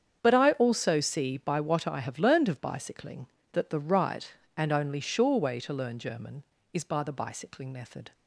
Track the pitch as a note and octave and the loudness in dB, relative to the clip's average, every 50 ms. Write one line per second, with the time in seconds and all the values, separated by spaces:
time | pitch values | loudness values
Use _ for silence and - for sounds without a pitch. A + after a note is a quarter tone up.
0 | _ _ _ _ - A#3+ A#3+ B3+ C4+ D4 - - A#3+ A#3+ A3 - - - E3 D3+ | _ _ _ _ 4 6 6 8 6 6 6 6 4 4 4 2 2 2 2 2
1 | C#3+ - - D#3+ C3+ C3 C3 C3+ _ - C#3+ D3+ D3+ D3+ E3 E3 - E3 D3 C#3+ | 2 0 -2 -2 -2 -2 -4 -4 _ -2 -2 0 0 0 0 0 0 -4 -6 -6
2 | A#2 C3 A#2+ C#3+ F3 A#3+ D4+ E4+ D4+ G#3 C#3+ - - C#3 C3+ C3+ - - - - | -8 -8 -2 2 4 4 6 6 4 2 0 -2 -4 -6 -6 -6 -10 -12 -14 -14
3 | - - - - B2 _ _ _ _ _ - E3+ F#3 _ - D3+ C#3+ D#3 F#3+ F#3+ | -14 -14 -12 -14 -14 _ _ _ _ _ -4 -4 -2 _ -4 -4 0 2 4 4
4 | D#3+ - - - - - - _ _ _ _ - D#3 D3+ D3+ D3 D3 C#3+ C#3+ C#3+ | 4 2 -4 -8 -10 -16 -18 _ _ _ _ -4 0 2 2 0 0 -2 -4 -6
5 | C#3 - - - A#3+ C#4 C#4+ A#3 D#3 C3 B2 A#2 - - D3 C3+ C3 A#2+ A#2+ A#2+ | -6 -4 0 2 2 4 4 2 0 0 -2 -4 -6 -6 -6 -6 -6 -6 -8 -8
6 | - B2+ A#2 A#2 A2+ A2+ A#2 C#3+ - _ _ _ _ _ - F3 - _ E3 D3 | -8 -8 -8 -8 -12 -12 -12 -14 -16 _ _ _ _ _ -8 -8 -4 _ -4 -4
7 | D3 D3 C#3 B2+ A2+ A2+ - - - - - - C3+ C3 C3 B2+ A#2+ - - C3+ | -4 -4 -6 -6 -8 -8 -8 -12 -14 -14 -14 -12 -12 -10 -10 -12 -14 -12 -14 -16
8 | B2 - _ _ _ | -16 -16 _ _ _